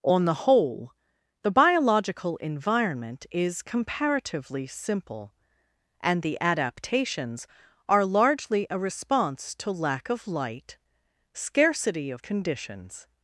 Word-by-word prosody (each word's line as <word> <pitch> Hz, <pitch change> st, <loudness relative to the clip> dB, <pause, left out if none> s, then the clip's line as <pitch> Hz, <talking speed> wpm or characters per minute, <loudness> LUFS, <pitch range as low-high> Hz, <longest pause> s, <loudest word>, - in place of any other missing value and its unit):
On 180 Hz, 0 st, +4 dB
the 165 Hz, -1 st, 0 dB
whole 265 Hz, 0 st, +4 dB, 0.5 s
the 210 Hz, -, +2 dB
biological 215 Hz, -, +4 dB
environment 150 Hz, -, -2 dB
is 175 Hz, +1 st, -2 dB
comparatively 235 Hz, -, -3 dB
simple 115 Hz, -, -7 dB, 0.7 s
and 175 Hz, 0 st, +2 dB
the 160 Hz, -2 st, -3 dB
adaptations 155 Hz, -, -1 dB, 0.4 s
are 200 Hz, 0 st, +5 dB
largely 215 Hz, 0 st, +3 dB
a 190 Hz, -, -3 dB
response 195 Hz, -, -2 dB
to 205 Hz, -, -5 dB
lack 150 Hz, -, -3 dB
of 235 Hz, -2 st, -4 dB
light, 135 Hz, -, -7 dB, 0.5 s
scarcity 230 Hz, -, +1 dB
of 125 Hz, -2 st, -9 dB
conditions. 120 Hz, -, -6 dB
180 Hz, 105 wpm, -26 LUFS, 140-225 Hz, 0.7 s, are